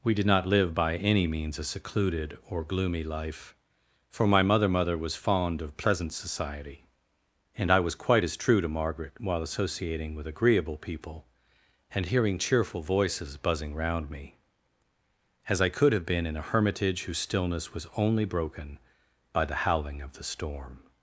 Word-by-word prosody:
We 115 -2 +3
did 105 -1 +1
not 95 -2 +5
live 95 -3 +4
by 80 0 +1
any 100 0 +3
means 80 -2 -4
a - - -5
secluded 85 - -3
or 85 -2 -4
gloomy 90 -1 -2
life, 80 0 -8 0.5
for 115 - 0
my 100 -2 +7
mother 105 +2 +5
mother 90 -2 +1
was 80 0 -3
fond 90 -5 0
of 75 -1 -10
pleasant 90 -7 +1
society: 70 -2 -6 0.7
and - - -2
I 95 +1 +8
was 85 -2 -1
quite - - +4
as - - -2
true 115 -5 +4
to 85 - -3
Margaret 80 +1 -5
while 90 -7 -2
associating 80 -1 -4
with 75 0 -10
agreeable 80 -1 +2
people, 80 0 -11 0.7
and 95 -2 -2
hearing 100 -2 +2
cheerful 110 -3 +1
voices 90 -4 0
buzzing 75 -2 -2
round 80 -1 -2
me, 70 -2 -14 1.1
as 95 - +2
I 95 - +5
could 145 +11 +4
have 95 -6 0
been 85 -1 0
in 80 -1 -5
a 75 - -8
hermitage 100 -4 +1
whose 85 -3 -4
stillness 90 -4 -1
was 85 - -7
only 110 +1 +3
broken 80 -6 -5 0.5
by - - +3
the - - -2
howling 75 -3 0
of 70 0 -13
the - - -15
storm. 70 -5 -8
85 Hz, 170 wpm, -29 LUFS, 80-95 Hz, 1.1 s, I